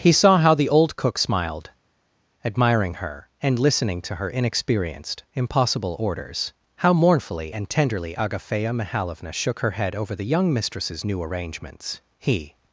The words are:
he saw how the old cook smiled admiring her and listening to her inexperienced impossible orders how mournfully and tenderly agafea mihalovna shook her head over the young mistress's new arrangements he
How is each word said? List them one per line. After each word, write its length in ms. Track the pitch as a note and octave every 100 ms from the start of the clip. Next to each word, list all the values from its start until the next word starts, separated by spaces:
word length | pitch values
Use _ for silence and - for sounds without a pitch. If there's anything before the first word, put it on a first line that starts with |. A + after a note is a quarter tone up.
he 100 | F3
saw 280 | D#3+ G3+ F#3
how 160 | D#3+
the 120 | D3+ C3+
old 280 | D3+ D#3+
cook 240 | - B2+ -
smiled 500 | - F#2+ E2 D#2 - _ _ _ _ _ _ _
admiring 500 | A#2+ A2 A#2+ A#2 F#2
her 340 | E2 F2 D2 - _
and 200 | C#3 A#2+
listening 420 | C#3+ - A2+ F2
to 140 | - F#2
her 120 | F#2+
inexperienced 960 | B2+ B2 - - A2 F2 C#2+ - - _
impossible 640 | - B2+ C#3+ B2 B2 G2 E2+
orders 520 | A2 D#2+ C2+ C#2+ - _ _ _
how 140 | F3+
mournfully 640 | F3 F3 D#3+ - E2+ D#2+
and 160 | G#2+ G#2
tenderly 460 | - C#3+ G#2 E2+
agafea 600 | E2+ G#2+ G2 - G#2+ A2
mihalovna 600 | A#2+ G2+ A2+ F2+ F2 E2
shook 260 | - - A#2
her 120 | A2+
head 220 | G2+ G2
over 220 | G2 G#2 G2
the 80 |
young 300 | G#2 D#3+ F#3+
mistress's 520 | B2+ - F#2+ - E2
new 200 | G#2 F#2+
arrangements 760 | E2 F#2 E2+ D#2+ D2 - - - _ _
he 340 | - G2+ D2+ _ _